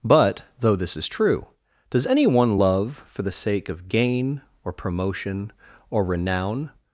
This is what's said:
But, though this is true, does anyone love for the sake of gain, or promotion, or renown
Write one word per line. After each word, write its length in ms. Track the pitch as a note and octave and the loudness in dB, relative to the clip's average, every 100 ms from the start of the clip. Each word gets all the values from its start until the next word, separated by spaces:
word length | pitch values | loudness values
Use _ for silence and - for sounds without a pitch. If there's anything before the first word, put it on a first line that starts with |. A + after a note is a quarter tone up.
But, 400 | A2 D3+ G2+ - - _ | 6 6 6 0 -16 _
though 140 | A#2 | 2
this 220 | G2 - D2+ | 2 -2 -6
is 100 | - | -8
true, 400 | - G#3+ F#2+ - _ _ _ _ | 0 0 0 -4 _ _ _ _
does 180 | B2 C#3 | -2 2
anyone 540 | C#4 C4 B2 A#2+ G2 | 2 4 4 4 4
love 440 | F#2+ F#2+ A2 C#3+ - | 2 2 -2 -10 -14
for 160 | - | -6
the 100 | G2 | -6
sake 380 | - A2 G2+ - | -4 -2 -4 -4
of 180 | E2+ F#2 | -12 -2
gain, 540 | A2 B2 B2 C3 C#3+ _ _ | 0 2 0 -2 -6 _ _
or 80 | F#2 | -12
promotion, 800 | - F#2+ F2 F#2+ F#2+ G2 G2 G2+ _ - - _ | -8 -6 -2 -4 -4 -6 -6 -8 _ -20 -20 _
or 140 | A2+ | -2
renown 680 | F#2 F2 F2+ F#2 F#2+ A#2+ D3 _ _ | 0 0 0 -2 -2 -6 -8 _ _